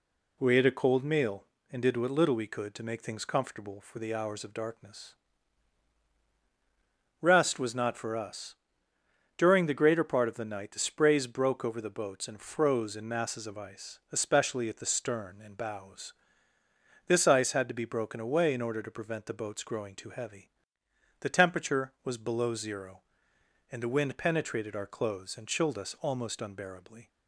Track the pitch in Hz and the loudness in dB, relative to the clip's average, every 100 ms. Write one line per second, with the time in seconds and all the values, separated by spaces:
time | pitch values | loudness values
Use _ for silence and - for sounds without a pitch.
0 | _ _ _ _ 131 123 131 135 131 127 | _ _ _ _ 4 6 6 4 2 2
1 | 143 156 117 98 _ _ _ 131 123 120 | 2 0 0 -2 _ _ _ 0 0 2
2 | 120 139 165 117 107 - 104 - 113 113 | -2 2 2 2 -2 -6 -8 -8 -8 -8
3 | - 107 - 143 131 - 101 101 - 117 | -8 -8 -2 -2 -2 -10 -12 -14 -14 -10
4 | 110 110 110 104 104 107 113 - 101 - | -6 -4 -4 -8 -10 -8 -8 -10 -20 -20
5 | - _ _ _ _ _ _ _ _ _ | -20 _ _ _ _ _ _ _ _ _
6 | _ _ _ _ _ _ _ _ _ _ | _ _ _ _ _ _ _ _ _ _
7 | _ _ 160 180 156 - 127 123 120 - | _ _ 6 8 6 -2 -4 0 -2 -2
8 | 113 113 101 - - - _ _ _ _ | -6 -6 -6 -12 -16 -18 _ _ _ _
9 | _ _ _ - 175 190 165 123 151 165 | _ _ _ 4 6 6 4 6 6 6
10 | 151 131 117 110 110 101 104 - - - | 2 2 2 0 -8 -8 -10 -6 -6 4
11 | 151 147 123 123 131 123 123 113 107 101 | 6 6 2 0 0 2 -4 -4 -8 -6
12 | 104 95 - 107 - - 151 127 107 104 | -8 -8 -12 -12 -12 2 2 2 -2 -8
13 | 110 117 117 - 107 101 101 98 - - | -6 -4 -4 -6 -10 -12 -14 -14 -18 -18
14 | _ 143 - 143 139 131 117 - - - | _ -6 4 4 4 -2 -4 -4 -4 -2
15 | - 117 95 101 107 98 110 101 95 95 | -2 -6 -8 -16 -18 -8 -8 -8 -14 -18
16 | - _ _ _ _ _ _ _ _ - | -18 _ _ _ _ _ _ _ _ -20
17 | - 175 170 135 127 139 123 120 113 120 | 2 4 6 6 4 0 -2 -4 -4 -4
18 | 110 120 113 151 165 127 117 110 107 - | -4 -6 -2 2 2 0 -4 -4 -8 -12
19 | 107 110 - 104 107 107 - 110 101 95 | -8 -8 -8 -8 -8 -8 -8 -8 -8 -14
20 | 107 - 113 98 - _ _ _ _ _ | -14 -10 -10 -12 -20 _ _ _ _ _
21 | _ _ - - 180 175 - 139 131 _ | _ _ 0 4 4 4 -2 -2 -2 _
22 | 135 120 113 117 120 113 107 101 95 95 | -8 -6 -4 0 0 -2 -6 -8 -10 -18
23 | _ _ _ _ _ _ _ 123 117 139 | _ _ _ _ _ _ _ -6 -2 0
24 | 139 - 175 165 - 117 107 104 101 - | 0 0 0 0 -2 -4 -4 -8 -10 -4
25 | 117 98 95 - 107 - 160 104 95 - | -4 -2 -10 -14 -6 -2 -2 -2 -10 -6
26 | 147 127 113 - 107 98 98 92 90 110 | -4 -4 -6 -8 -10 -8 -12 -12 -18 -20
27 | 120 _ | -20 _